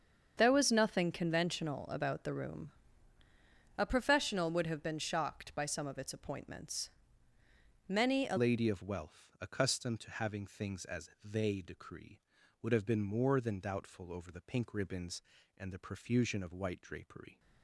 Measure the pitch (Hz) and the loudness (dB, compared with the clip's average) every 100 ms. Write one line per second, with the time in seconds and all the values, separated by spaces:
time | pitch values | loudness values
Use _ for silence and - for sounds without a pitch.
0 | _ _ _ - 233 277 269 220 214 - | _ _ _ 6 8 8 6 4 4 4
1 | 175 - 170 160 175 - 160 131 - 147 | 2 2 0 2 2 0 -4 -4 -6 -4
2 | 143 135 147 139 131 156 147 - - - | -2 -2 -4 -4 -6 -8 -12 -16 -20 -20
3 | - - - - - - _ - 202 254 | -20 -20 -20 -20 -20 -20 _ -4 0 0
4 | - 285 - 196 165 170 160 156 160 156 | 4 4 4 0 2 2 0 -2 -4 -4
5 | - 170 147 - - - 147 - 143 135 | -2 0 0 -4 -10 -6 -4 -4 -4 -6
6 | 135 - - 139 - - - - - _ | -8 -8 -8 -8 -8 -12 -8 -6 -6 _
7 | _ _ _ _ _ - - _ - 196 | _ _ _ _ _ -20 -20 _ -2 2
8 | 254 269 269 - 120 117 113 98 92 95 | 4 4 2 4 4 4 2 0 -4 -6
9 | 76 - - _ - - 135 - 127 113 | -6 -16 -20 _ -12 0 0 2 -4 -6
10 | - - 110 104 98 - 101 95 - 87 | -6 -4 -4 -4 -8 -6 -6 -6 -8 -10
11 | 78 - - 107 107 101 87 87 - 80 | -10 -18 -6 0 0 -2 -6 -16 -14 -14
12 | 76 - _ _ _ _ 113 117 101 110 | -16 -20 _ _ _ _ 2 2 4 2
13 | 98 110 131 135 117 98 98 95 - - | 2 2 4 4 2 -2 -2 -4 -6 -14
14 | 87 87 87 85 - 127 113 104 92 92 | -8 -8 -10 -16 -4 -2 -2 -2 -2 -4
15 | 87 - _ - _ _ 95 95 - 98 | -6 -10 _ -20 _ _ -10 -10 -10 -12
16 | - 120 117 104 90 90 95 90 - 80 | 2 4 4 0 -4 -4 -4 -4 -8 -12
17 | - - - - _ _ | -10 -16 -18 -20 _ _